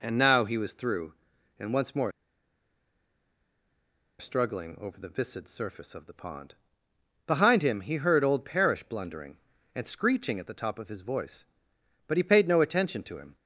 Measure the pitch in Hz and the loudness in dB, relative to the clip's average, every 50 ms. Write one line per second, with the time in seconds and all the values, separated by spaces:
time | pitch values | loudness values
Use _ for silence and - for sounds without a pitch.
0 | - 113 113 120 135 135 131 123 110 101 117 110 107 95 - - - 123 107 87 | -4 -2 2 4 6 6 6 6 4 2 -2 -2 -2 -4 -6 -4 -4 -2 -2 -2
1 | 82 78 _ _ _ _ _ _ _ _ _ _ 104 107 120 135 131 - - 147 | -4 -8 _ _ _ _ _ _ _ _ _ _ -6 -2 0 0 -2 -2 -2 -2
2 | 127 101 - _ _ _ _ _ _ _ _ _ _ _ _ _ _ _ _ _ | -2 -2 -4 _ _ _ _ _ _ _ _ _ _ _ _ _ _ _ _ _
3 | _ _ _ _ _ _ _ _ _ _ _ _ _ _ _ _ _ _ _ _ | _ _ _ _ _ _ _ _ _ _ _ _ _ _ _ _ _ _ _ _
4 | _ _ _ - - - - 127 123 107 107 92 82 82 - - 101 98 - - | _ _ _ -14 -14 -4 0 0 0 0 -2 -8 -8 -10 -12 -12 -12 -12 -10 -12
5 | - 87 - - 123 - - 95 - - - - 113 95 - - - - - 85 | -14 -8 -6 -6 -6 -4 -6 -12 -12 -12 -10 -8 -8 -8 -8 -12 -16 -14 -14 -16
6 | 76 - - - - 90 76 71 71 - - _ _ _ _ _ _ _ _ _ | -16 -16 -18 -14 -12 -12 -12 -12 -14 -16 -20 _ _ _ _ _ _ _ _ _
7 | _ _ _ _ _ - 160 143 196 226 247 202 156 135 110 101 95 107 160 151 | _ _ _ _ _ -2 2 4 6 6 6 4 2 0 0 0 -4 -6 -6 -2
8 | 139 175 165 147 135 139 143 131 - - - 180 196 156 104 - - _ 117 104 | 2 4 4 4 4 4 2 0 -2 -4 0 2 2 2 2 -2 -6 _ -8 -8
9 | 92 82 80 78 71 71 73 _ _ _ _ _ _ _ _ 127 123 - - - | -8 -8 -10 -12 -14 -14 -18 _ _ _ _ _ _ _ _ -8 -8 -8 -6 -2
10 | - 240 262 240 - - 113 95 87 - 101 - 117 110 104 - 107 98 107 95 | 0 0 0 0 -2 -4 -4 -4 -6 -10 -10 -6 -6 -6 -4 -6 -10 -10 -10 -10
11 | 90 110 131 123 82 - - - - _ _ _ _ _ _ _ _ _ _ _ | -6 -4 -4 -4 -4 -6 -14 -20 -20 _ _ _ _ _ _ _ _ _ _ _
12 | _ - 156 180 180 - 208 208 196 165 175 165 151 - - 180 190 - - 110 | _ -2 -2 -2 4 6 6 6 8 6 6 4 4 4 2 0 0 0 -4 -8
13 | - - 90 73 71 71 69 _ _ | -8 -8 -12 -12 -12 -16 -20 _ _